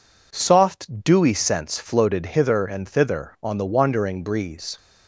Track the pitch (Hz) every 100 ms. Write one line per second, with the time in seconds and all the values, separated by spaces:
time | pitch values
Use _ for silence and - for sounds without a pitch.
0 | _ _ _ - - 180 190 - - 110
1 | 127 185 156 104 - 92 78 - - 117
2 | 107 95 85 156 127 107 98 98 95 -
3 | 139 85 - _ 110 104 95 117 139 117
4 | 101 92 87 107 92 80 - - _ _